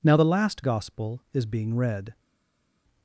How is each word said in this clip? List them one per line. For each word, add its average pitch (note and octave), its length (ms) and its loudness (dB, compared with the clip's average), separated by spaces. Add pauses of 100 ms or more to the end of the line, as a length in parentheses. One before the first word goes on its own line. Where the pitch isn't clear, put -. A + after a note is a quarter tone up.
Now D3+ 140 6
the D#3+ 100 6
last F#3+ 380 0
Gospel A2+ 600 -6 (100)
is B2+ 120 -2
being A2 300 -4
read. A2 400 -4 (920)